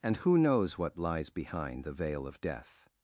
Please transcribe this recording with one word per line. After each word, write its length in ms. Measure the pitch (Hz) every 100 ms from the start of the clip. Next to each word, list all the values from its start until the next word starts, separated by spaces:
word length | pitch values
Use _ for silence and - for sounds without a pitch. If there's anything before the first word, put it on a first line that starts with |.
And 140 | 117 110
who 200 | 180 175
knows 400 | 156 127 92 -
what 200 | 82 82
lies 320 | 85 82 76
behind 540 | - 73 87 71 64
the 100 | 67
veil 340 | 69 80 73 67
of 160 | -
death 480 | 85 62 - - _ _